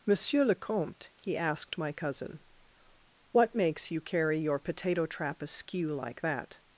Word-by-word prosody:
"Monsieur 215 - +4
le 215 -8 +5
comte," 210 +2 -3
he 190 - -2
asked 160 0 -1
my 155 -3 -2
cousin, 145 -3 -6 0.9
"what 235 -1 +7
makes 175 -8 +1
you 160 -1 -2
carry 155 -2 +2
your 150 -2 +2
potato 170 +3 0
trap 150 -2 -4
askew 160 +1 -3
like 135 -3 -6
that?" - - -3
165 Hz, 150 wpm, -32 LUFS, 155-190 Hz, 0.9 s, what